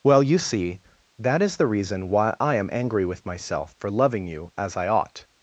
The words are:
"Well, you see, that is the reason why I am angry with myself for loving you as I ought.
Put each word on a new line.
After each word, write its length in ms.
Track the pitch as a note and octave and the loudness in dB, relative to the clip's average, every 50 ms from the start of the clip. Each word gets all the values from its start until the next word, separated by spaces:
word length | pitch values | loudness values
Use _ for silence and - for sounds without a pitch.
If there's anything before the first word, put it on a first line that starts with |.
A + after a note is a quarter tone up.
| - | 6
"Well, 200 | C#3 C#3 C#3 C#3+ | 8 6 6 6
you 160 | C3+ D#3+ F3+ | 4 2 0
see, 420 | - - - G#2 F2+ F2 F2+ F#2 _ _ _ _ _ _ _ - | 0 -2 -2 -2 -2 -4 -6 -10 _ _ _ _ _ _ _ -4
that 220 | A2+ B2+ C#3 E3+ | -2 0 0 2
is 160 | G3+ G3+ - | 0 -2 0
the 100 | - E3 | 0 0
reason 420 | A#2+ G#2+ G2+ G2 F#2+ G2+ F#2 F#2+ F2+ | 2 2 0 -2 -2 -4 -6 -2 0
why 260 | G2 G#2 G#2+ A2 - _ | 2 2 2 2 0 _
I 160 | C3+ D3 C#3 | -2 0 0
am 140 | G#2+ G2 F#2+ | 0 0 -2
angry 340 | - A#2+ B2 A#2+ A2 G2+ F#2 | -4 -4 -4 -2 0 0 0
with 200 | F2+ F2+ - _ | 0 -4 -6 _
myself 500 | F#2 F2+ F2 - - F2+ D2 D2 - _ | -10 -10 -10 -6 -6 -4 -4 -4 -8 _
for 140 | _ - G2+ | _ -8 -4
loving 380 | G2+ A2+ C3+ C#3 A#2 G2+ F#2 | 0 2 0 2 0 -2 -6
you 260 | F2 D#2+ D2+ E2+ E2+ _ | -8 -10 -10 -12 -12 _
as 200 | - G2+ F#2+ - | -8 -8 -6 -4
I 100 | F#2+ F2 | -4 -2
ought. 380 | F#2+ A2 G2+ - - _ - - _ _ _ | 0 0 0 0 -2 _ -20 -20 _ _ _